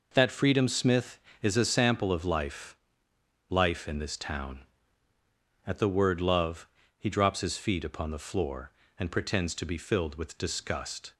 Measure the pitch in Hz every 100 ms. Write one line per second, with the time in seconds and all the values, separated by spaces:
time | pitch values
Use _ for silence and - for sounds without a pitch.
0 | _ - 127 - 139 135 127 - 127 123
1 | - - _ - 107 104 110 - 120 117
2 | 98 87 87 80 71 - - - _ _
3 | _ _ _ _ _ 92 90 85 - 73
4 | 76 - - 73 67 65 - _ _ _
5 | _ _ _ _ _ _ - 92 104 95
6 | 98 87 90 90 82 82 - _ _ _
7 | 107 - 98 - 90 - - 87 78 -
8 | 80 76 - 98 76 65 - _ _ -
9 | 90 - 90 101 87 - 90 85 - 101
10 | 80 76 80 - 92 - - 73 - -
11 | -